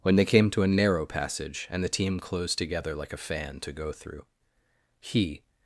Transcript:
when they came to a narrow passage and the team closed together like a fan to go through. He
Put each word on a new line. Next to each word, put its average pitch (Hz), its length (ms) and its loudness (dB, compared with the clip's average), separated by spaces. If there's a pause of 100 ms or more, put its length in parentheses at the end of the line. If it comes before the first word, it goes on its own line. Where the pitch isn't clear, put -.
when 95 140 6
they 98 100 8
came 107 240 6
to 101 140 2
a 95 40 4
narrow 95 380 2
passage 73 640 -6
and 92 140 -4
the 87 60 -2
team 95 300 -2
closed 87 380 -4
together 80 380 -4
like 73 180 -8
a 78 40 -10
fan 73 420 -8
to - 120 -10
go 76 200 -6
through. - 340 -14 (760)
He 85 420 -2 (240)